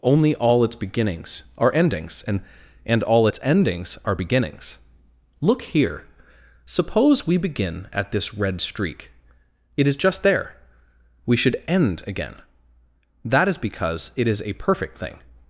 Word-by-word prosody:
Only 150 Hz, +4 st, +5 dB
all 120 Hz, 0 st, +4 dB
its 115 Hz, 0 st, 0 dB
beginnings 100 Hz, -6 st, -3 dB
are -, -, +3 dB
endings, 80 Hz, +2 st, 0 dB
and 100 Hz, -3 st, -2 dB, 0.4 s
and 115 Hz, -2 st, +2 dB
all 115 Hz, -1 st, +5 dB
its 105 Hz, -, +1 dB
endings 130 Hz, -, +1 dB
are -, -, 0 dB
beginnings. 115 Hz, +7 st, -2 dB, 0.6 s
Look -, -, +2 dB
here: -, -, -1 dB, 0.6 s
suppose 240 Hz, -, +3 dB
we 175 Hz, +2 st, +3 dB
begin 100 Hz, -, -4 dB
at 100 Hz, 0 st, -4 dB
this 100 Hz, -1 st, -2 dB
red 95 Hz, -4 st, -2 dB
streak, -, -, -4 dB, 0.7 s
it 140 Hz, -1 st, +4 dB
is 140 Hz, -, +2 dB
just 190 Hz, +6 st, +1 dB
there 195 Hz, -1 st, +2 dB, 0.7 s
we 120 Hz, -, +3 dB
should 125 Hz, +1 st, +2 dB
end 160 Hz, -, +1 dB
again. -, -, -7 dB, 0.9 s
That -, -, +4 dB
is -, -, -1 dB
because 80 Hz, -2 st, -4 dB
it 120 Hz, -3 st, +1 dB
is 105 Hz, -1 st, 0 dB
a 105 Hz, -, -5 dB
perfect 195 Hz, -, -2 dB
thing. -, -, -10 dB
115 Hz, 145 wpm, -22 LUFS, 95-145 Hz, 0.9 s, Only